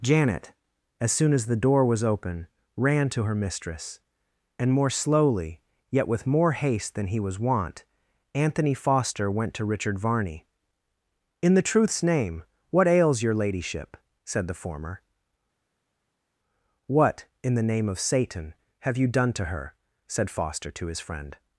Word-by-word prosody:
Janet, 130 - +2 0.5
as 115 -2 +1
soon 155 +7 +4
as 135 -6 +2
the 115 -2 -1
door 135 0 +5
was 115 -2 +1
open, 90 -6 -2 0.3
ran 140 +3 +2
to 120 -2 -2
her 110 +1 -2
mistress; 85 -5 -6 0.6
and 125 +1 +2
more 140 0 +3
slowly, 125 - +1 0.3
yet - - +2
with 115 -2 -2
more 155 +5 +4
haste 130 -8 -2
than 105 -1 -4
he 115 +5 -2
was 95 -2 -4
wont, 115 - -2 0.5
Anthony 150 0 +1
Foster 130 -7 0
went 110 +1 -2
to 110 - -5
Richard 105 -1 -2
Varney. 105 -7 -2 1.0
"In 175 +1 +6
the 190 - +7
Truth's 220 0 +3
name, 125 - 0 0.3
what 185 +2 +6
ails 165 -8 +5
your 115 -2 +1
ladyship?" 100 -5 -4 0.3
said - - -3
the - - -7
former. 80 +6 -10 1.8
"What, - - +3 0.2
in 125 -1 +1
the 115 -1 +1
name 110 -1 0
of 95 -1 -4
Satan, 95 - -1 0.3
have 130 -1 -2
you 130 - +4
done 125 0 +2
to 100 - -4
her?" 80 -6 -8 0.3
said - - -1
Foster - - -5
to 85 - -8
his 85 +1 -6
friend. 75 -4 -10
115 Hz, 155 wpm, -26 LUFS, 100-140 Hz, 1.8 s, the